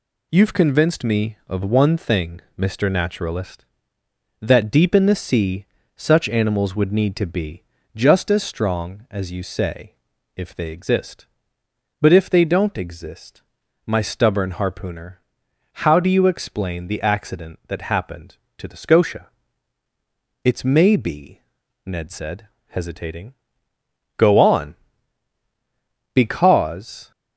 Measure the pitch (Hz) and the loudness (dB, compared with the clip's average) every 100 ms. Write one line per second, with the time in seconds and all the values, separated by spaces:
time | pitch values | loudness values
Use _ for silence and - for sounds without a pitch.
0 | _ _ _ 170 208 - 160 135 165 - | _ _ _ 2 2 2 2 4 0 -2
1 | 117 104 110 - - 95 98 123 147 165 | -2 0 -2 -8 -8 -4 2 4 4 2
2 | - 104 85 85 _ - 92 - 101 92 | 0 -2 -2 -10 _ -4 -4 -2 -2 0
3 | 87 - 85 87 92 - _ _ _ _ | -2 -4 -6 -6 -8 -18 _ _ _ _
4 | _ _ _ _ 110 127 107 147 175 196 | _ _ _ _ 2 2 4 2 4 4
5 | 196 208 - 123 95 95 - _ _ _ | 2 0 0 0 0 -4 -12 _ _ _
6 | - 160 - 117 110 104 98 98 98 107 | 2 2 2 0 0 0 -2 -2 -2 0
7 | 104 95 90 85 78 80 _ _ _ 107 | -2 -2 -6 -4 -8 -12 _ _ _ 0
8 | 131 185 - 208 - - 101 87 85 101 | 2 2 2 -2 -2 -4 -4 -2 -6 -12
9 | 113 104 92 90 87 - 92 - - _ | -12 -10 -8 -8 -8 -4 -4 -4 -18 _
10 | _ _ _ - 90 - 82 80 - 113 | _ _ _ -12 -12 -8 -10 -8 -4 -4
11 | - - _ _ _ _ _ _ _ _ | -4 -20 _ _ _ _ _ _ _ _
12 | 156 180 - 180 165 175 202 151 87 82 | 4 4 4 0 2 2 0 -4 -10 -10
13 | 82 78 - _ _ _ _ _ - 110 | -14 -14 -20 _ _ _ _ _ -2 -2
14 | 101 - 113 101 92 87 98 - 95 85 | -2 0 2 2 -4 -2 -4 -4 -12 -12
15 | 87 90 _ _ _ _ _ - 156 170 | -16 -18 _ _ _ _ _ -2 2 2
16 | 180 190 185 180 - - 92 87 87 104 | 2 2 2 0 -10 -6 -6 -6 -6 -2
17 | 104 104 - 87 80 - _ 95 - 101 | 0 -2 -4 -12 -12 -16 _ -10 -4 -4
18 | - 85 82 _ _ _ - - - 165 | -4 -14 -16 _ _ _ -14 -14 4 4
19 | 175 - - _ _ _ _ _ _ _ | 4 -6 -18 _ _ _ _ _ _ _
20 | _ _ _ _ 127 - 127 147 185 202 | _ _ _ _ -4 -2 0 4 4 2
21 | 104 73 69 - _ _ _ _ - 87 | -2 -10 -14 -20 _ _ _ _ -10 -8
22 | 80 - 78 92 - _ _ 95 85 80 | -8 -10 -10 -10 -16 _ _ -8 -8 -8
23 | 82 82 107 _ _ _ _ _ _ _ | -10 -10 -16 _ _ _ _ _ _ _
24 | _ - 107 101 190 127 76 - _ _ | _ 2 4 6 4 2 -4 -16 _ _
25 | _ _ _ _ _ _ _ _ _ _ | _ _ _ _ _ _ _ _ _ _
26 | _ - 117 - 185 135 78 85 117 - | _ 0 0 2 4 4 2 -8 -14 -20
27 | - _ _ | -20 _ _